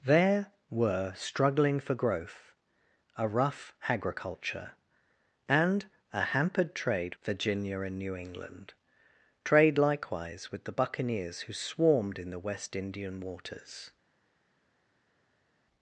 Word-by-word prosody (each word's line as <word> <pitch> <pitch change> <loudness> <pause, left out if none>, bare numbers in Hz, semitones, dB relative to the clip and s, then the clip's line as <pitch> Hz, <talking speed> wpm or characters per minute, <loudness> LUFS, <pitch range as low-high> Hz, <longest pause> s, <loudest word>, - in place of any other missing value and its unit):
There 190 +8 +5 0.2
were 95 -5 0
struggling 140 +5 +3
for 140 0 -2
growth 120 - -3 0.7
a 110 - +1
rough 130 +6 -1
agriculture - - -3 0.8
and 175 +8 +4 0.3
a - - -2
hampered 175 +5 +2
trade 90 -1 -1
Virginia, 100 -1 -2
and 95 0 -5
New 95 0 -5
England, 90 0 -12 0.7
trade 150 -1 +7
likewise 90 - 0
with - - -10
the - - -6
buccaneers 95 -8 -2
who - - -10
swarmed 130 - +2
in 90 0 -9
the 90 - -8
West 100 +2 -6
Indian 95 0 -7
waters. 90 -2 -11
110 Hz, 105 wpm, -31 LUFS, 95-145 Hz, 0.8 s, trade